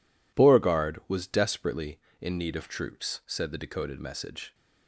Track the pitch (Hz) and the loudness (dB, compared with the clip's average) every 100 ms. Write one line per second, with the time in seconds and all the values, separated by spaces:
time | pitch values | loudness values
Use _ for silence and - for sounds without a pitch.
0 | _ _ _ - 139 127 90 82 76 82 | _ _ _ 6 8 8 6 2 0 -6
1 | - 95 90 104 104 - - 64 76 73 | -6 -6 -2 0 0 -2 -4 -4 -8 -10
2 | _ _ - 90 85 80 - - 73 - | _ _ -6 -4 -4 -6 -10 -8 -8 -8
3 | - - - - 82 76 - - 76 69 | -10 -10 -10 -6 -4 -6 -8 -6 -6 -8
4 | 71 - 50 - - _ _ _ | -10 -10 -10 -12 -14 _ _ _